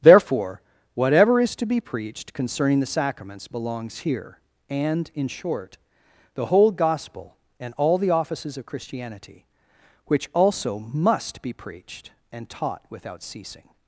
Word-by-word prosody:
Therefore, 95 +1 +8 0.3
whatever 165 - +6
is 245 -2 +1
to 240 - -3
be 240 +1 +1
preached 110 - -9
concerning 140 +1 +1
the 135 - +1
Sacraments 105 -8 -4
belongs 115 -2 -7
here, - - -5 0.3
and, 155 +4 -2
in 140 -3 -3
short, - - -7 0.6
the - - -4
whole 200 +5 +6
Gospel 160 -5 -3 0.2
and 120 -1 -10
all 160 +5 +3
the 195 -2 +1
offices 160 -3 -2
of 130 - -10
Christianity, 115 -6 -12 0.6
which 145 -2 0
also 180 - +2
must 150 - -1
be 125 - -6
preached - - -15 0.2
and 115 -1 -13
taught - - -6
without - - -13
ceasing. - - -13
140 Hz, 140 wpm, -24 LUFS, 120-170 Hz, 0.6 s, Therefore